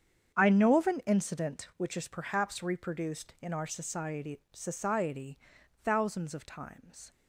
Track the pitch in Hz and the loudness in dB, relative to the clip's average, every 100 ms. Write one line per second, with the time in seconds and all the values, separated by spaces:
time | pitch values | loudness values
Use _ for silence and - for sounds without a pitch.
0 | _ _ _ - 202 196 220 294 349 349 | _ _ _ 4 6 8 8 6 4 0
1 | - 208 - 165 156 139 - _ 180 175 | 2 2 2 -4 -4 -6 -16 _ -4 -4
2 | - - - 202 202 - 180 180 - 165 | -8 -10 -4 -2 -2 -4 -4 -2 -4 -4
3 | 160 151 - _ 175 160 156 - - 180 | -4 -6 -12 _ -6 -4 -4 -8 -8 -6
4 | 156 151 147 143 _ - - 165 202 220 | -6 -6 -8 -12 _ -10 -8 -4 -2 0
5 | 165 135 135 139 _ _ _ _ - 214 | 0 -4 -12 -16 _ _ _ _ 0 0
6 | 214 196 160 151 - - 135 - 175 - | 0 -4 -6 -8 -12 -14 -14 -16 -20 -20
7 | - _ | -20 _